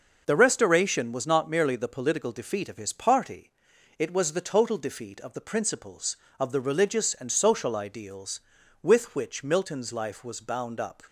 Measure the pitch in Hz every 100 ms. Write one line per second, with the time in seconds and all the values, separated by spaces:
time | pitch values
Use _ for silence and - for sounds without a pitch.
0 | _ _ - 151 247 - 214 170 196 -
1 | 117 123 143 160 156 165 151 120 117 -
2 | 127 156 123 120 - 202 151 104 104 -
3 | - 262 - 87 _ _ _ _ _ _
4 | 165 180 165 165 - 202 233 202 135 -
5 | 104 98 127 - - 214 208 - 101 87
6 | - - _ _ 131 135 127 147 202 226
7 | - - 127 - 208 220 135 107 104 117
8 | 101 98 98 - _ _ _ _ 156 233
9 | - 147 113 - 139 180 185 143 117 117
10 | 110 98 123 113 110 123 120 117 104 -
11 | -